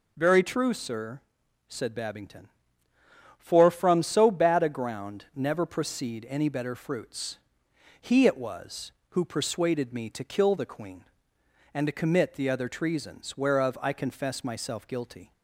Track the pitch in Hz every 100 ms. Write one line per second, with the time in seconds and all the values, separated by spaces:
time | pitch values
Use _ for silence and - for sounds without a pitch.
0 | _ - 170 185 185 254 254 226 - 113
1 | 110 135 _ _ _ _ _ - 123 113
2 | 110 104 95 87 98 _ _ _ _ _
3 | _ - - _ - 170 170 170 185 170
4 | 160 208 226 170 170 170 160 135 123 107
5 | 101 101 - 135 135 156 160 - 151 -
6 | 127 113 113 139 151 135 123 120 - 123
7 | - - - - _ _ _ _ _ _
8 | - 247 240 - 117 87 - - - _
9 | _ 185 170 156 - - 170 151 123 120
10 | 113 - - - 202 185 120 - 101 92
11 | _ _ _ _ _ _ _ 143 147 -
12 | 160 180 151 - 135 131 123 - 160 160
13 | 120 - - - 139 139 131 123 135 143
14 | 135 - 135 - 127 113 - 110 - 127
15 | 120 92 - _